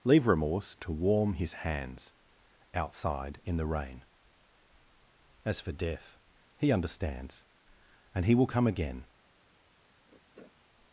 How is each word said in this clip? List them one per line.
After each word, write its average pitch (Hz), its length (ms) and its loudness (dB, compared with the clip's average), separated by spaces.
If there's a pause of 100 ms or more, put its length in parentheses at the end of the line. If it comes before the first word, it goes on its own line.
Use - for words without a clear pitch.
Leave 131 220 8
Remorse 82 540 2
to - 120 -6
warm 101 420 2
his 80 200 -4
hands 67 600 -8 (600)
Outside 73 720 -4
in 85 140 -2
the 80 80 -2
rain. 69 400 -6 (1400)
As 107 180 -2
for - 100 -6
Death, 78 460 -6 (400)
he 147 140 2
understands, 78 760 -2 (720)
And 90 100 0
he 117 100 6
will 127 120 4
come 120 200 2
again. 73 380 -4 (1900)